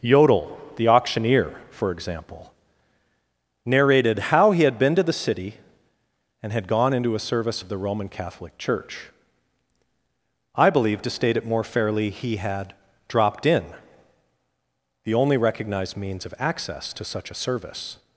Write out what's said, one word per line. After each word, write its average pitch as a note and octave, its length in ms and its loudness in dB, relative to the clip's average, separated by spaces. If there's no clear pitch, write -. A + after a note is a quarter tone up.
Yodel, A#2+ 560 4
the A2+ 100 2
auctioneer, A2+ 720 2
for G2 220 -4
example, E2 600 -12
narrated C3 540 4
how E3+ 320 4
he E3+ 120 4
had A#2+ 160 2
been C#3 160 4
to F#3 80 2
the E3 100 0
city F#2+ 420 -6
and G#2+ 120 -8
had G#2 160 -4
gone A#2+ 240 2
into A#2+ 220 0
a G#2+ 40 -4
service A2+ 440 -4
of F#2 60 -18
the G2+ 100 -6
Roman G2+ 300 -4
Catholic F2 520 -12
church: - 500 -6
I D#3+ 140 6
believe, A2 320 0
to A#2+ 80 -6
state A#2 260 0
it A2+ 120 -4
more A2+ 160 -2
fairly, G#2+ 480 -2
he A2+ 240 -6
had G2 380 -8
"dropped A2 400 2
in," B2 180 2
the A2 120 -2
only C#3 200 2
recognized G#2 640 -2
means G2 280 -8
of - 120 -12
access - 560 -8
to G2+ 100 -12
such - 280 -12
a F2 40 -16
service. - 600 -8